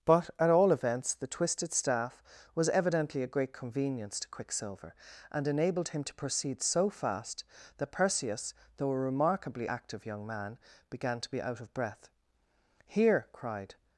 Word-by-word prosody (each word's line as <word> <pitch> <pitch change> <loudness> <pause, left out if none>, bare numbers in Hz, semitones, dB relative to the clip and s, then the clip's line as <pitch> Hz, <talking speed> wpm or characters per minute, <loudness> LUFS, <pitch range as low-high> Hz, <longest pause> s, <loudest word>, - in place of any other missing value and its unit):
But, 165 +1 +6
at 165 +1 +6
all 180 +3 +9
events, 125 -4 +2
the 135 - -8
twisted 170 +3 0
staff 125 -6 +1 0.3
was 165 -1 +3
evidently 165 -6 +2
a 125 - -2
great 130 0 -1
convenience 125 -4 -3
to - - -5
Quicksilver, 100 -3 -6 0.4
and 150 -1 -2
enabled 170 +4 +2
him 150 -3 -4
to - - -7
proceed 140 -1 -2
so 180 +4 +4
fast, - - -4 0.3
that - - -4
Perseus, 185 - +1 0.2
though 140 -1 0
a 135 - 0
remarkably 135 - 0
active 115 -3 -7
young 105 -1 -7
man, 110 0 -7 0.3
began 125 -1 -3
to - - -6
be 130 -2 -3
out 125 -1 -4
of 115 -4 -15
breath. - - -5 0.8
"Here!" 215 0 +5
cried 105 -5 -8
135 Hz, 160 wpm, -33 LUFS, 120-165 Hz, 0.8 s, all